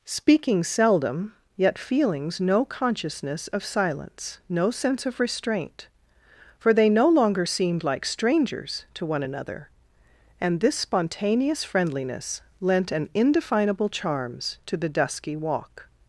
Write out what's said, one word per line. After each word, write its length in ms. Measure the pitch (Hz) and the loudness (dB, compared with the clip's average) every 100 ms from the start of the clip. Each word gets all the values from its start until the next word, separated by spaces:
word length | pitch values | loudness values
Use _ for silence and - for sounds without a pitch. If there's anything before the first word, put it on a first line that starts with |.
Speaking 580 | - - - 302 269 190 | -10 0 4 4 4 0
seldom, 680 | 170 - 226 185 123 147 208 _ _ | 0 2 4 4 2 -4 -8 _ _
yet 220 | - 190 - | 0 0 0
feelings 640 | - 254 269 147 151 - | -2 0 2 0 -6 -2
no 240 | 185 202 | 2 2
consciousness 840 | 269 - 247 226 156 - 139 156 - | 0 -2 -2 -2 -6 -6 -6 -6 -6
of 140 | 202 | -8
silence, 760 | - 214 185 127 - - - - _ | -4 -2 0 -2 -10 -14 -14 -14 _
no 220 | 175 190 | 0 0
sense 340 | 240 262 262 | 0 -2 -2
of 140 | 262 - | -4 -4
restraint, 680 | 240 - - 214 147 - - _ _ _ _ - - _ | -4 -2 -4 -4 -6 -12 -20 _ _ _ _ -20 -20 _
for 160 | 226 | 2
they 160 | 220 220 | 6 6
no 180 | 214 302 | 6 6
longer 380 | 320 220 190 | 6 4 2
seemed 400 | 175 - 180 170 | -2 0 0 0
like 220 | 160 131 | 0 -2
strangers 800 | - - 226 330 262 - - - - | -4 -2 2 2 2 -4 -8 -12 -12
to 100 | - | -8
one 180 | 160 151 | -4 -2
another, 480 | 135 139 - - 147 _ _ _ _ _ _ _ | -4 -6 -8 -10 -14 _ _ _ _ _ _ _
and 200 | 180 170 | -2 2
this 140 | 226 | 0
spontaneous 880 | - - 196 165 - 208 233 277 311 | 0 -2 -2 -2 -2 0 2 0 -2
friendliness 760 | - 190 170 139 131 120 - - _ _ | -2 0 0 -2 -6 -8 -10 -12 _ _
lent 300 | 185 185 185 | 0 2 2
an 180 | 156 147 | -2 -2
indefinable 760 | 208 254 311 - 214 208 196 208 | 2 4 2 2 0 2 0 -2
charms 680 | - 175 143 123 127 - - - | -2 -2 -2 -4 -8 -10 -10 -8
to 100 | 170 | -4
the 120 | 160 | -2
dusky 480 | 147 139 - - 151 | 0 -2 -2 -8 -6
walk. 500 | 156 131 - - - _ | -4 -4 -6 -20 -20 _